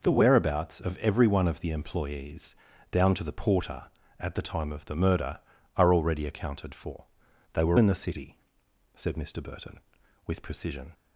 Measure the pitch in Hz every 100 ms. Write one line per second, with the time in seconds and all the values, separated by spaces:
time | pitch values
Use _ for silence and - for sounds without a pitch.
0 | 185 90 117 131 82 73 82 - 95 92
1 | 110 104 117 98 87 80 82 78 - 87
2 | 71 73 69 76 - - _ - _ 92
3 | 95 92 80 - - 95 - 67 - _
4 | _ _ 87 - - 85 76 76 - 76
5 | 95 90 65 - _ _ _ - 90 90
6 | 80 78 73 - 78 71 71 - 80 -
7 | - _ _ _ _ - 82 87 104 95
8 | - 76 67 _ _ _ _ _ _ -
9 | - 73 76 - 69 - - - _ _
10 | _ _ - 80 - 80 87 69 69 -
11 | _